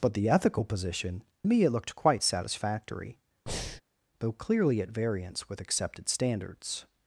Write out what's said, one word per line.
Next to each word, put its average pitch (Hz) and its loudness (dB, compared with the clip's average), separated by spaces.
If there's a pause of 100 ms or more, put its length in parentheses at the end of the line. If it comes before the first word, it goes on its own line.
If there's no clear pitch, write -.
"But 120 2
the 104 2
ethical 117 4
position? 92 -4 (220)
Me 226 6
it 151 6
looked 117 -2
quite 135 4
satisfactory, 104 -4 (1000)
though 113 0
clearly 156 2
at 92 -4
variance 107 -4
with 98 -8
accepted - -4
standards. - -4 (200)